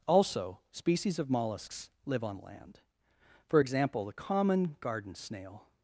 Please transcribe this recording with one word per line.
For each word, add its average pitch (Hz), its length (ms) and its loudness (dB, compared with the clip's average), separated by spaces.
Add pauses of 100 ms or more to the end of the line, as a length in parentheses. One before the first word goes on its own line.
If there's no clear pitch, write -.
Also, 120 520 4 (120)
species 175 480 0
of 139 100 -4
mollusks 113 600 -2 (160)
live 131 180 -2
on 98 160 -6
land 95 400 -18 (720)
for 160 80 8
example 131 480 2
the 104 60 -8
common 190 680 2
garden 104 360 -6
snail. 98 480 -12 (200)